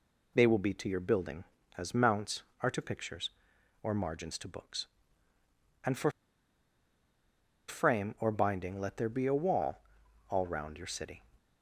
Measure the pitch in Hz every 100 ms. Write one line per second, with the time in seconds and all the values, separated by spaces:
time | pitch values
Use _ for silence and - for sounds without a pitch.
0 | _ _ _ 123 120 110 101 95 104 92
1 | 90 107 82 69 - _ _ - 87 120
2 | 120 104 104 - - _ 127 - - 101
3 | - 82 - _ _ _ _ _ 110 104
4 | 87 78 82 - 92 - - - - _
5 | _ _ _ _ _ _ _ _ - 131
6 | 151 - _ _ _ _ _ _ _ _
7 | _ _ _ _ _ _ - - 160 113
8 | 101 - 113 104 101 95 90 98 98 -
9 | 113 120 131 143 185 139 71 - _ -
10 | - - _ 98 90 80 76 78 90 -
11 | 76 - - _ _ _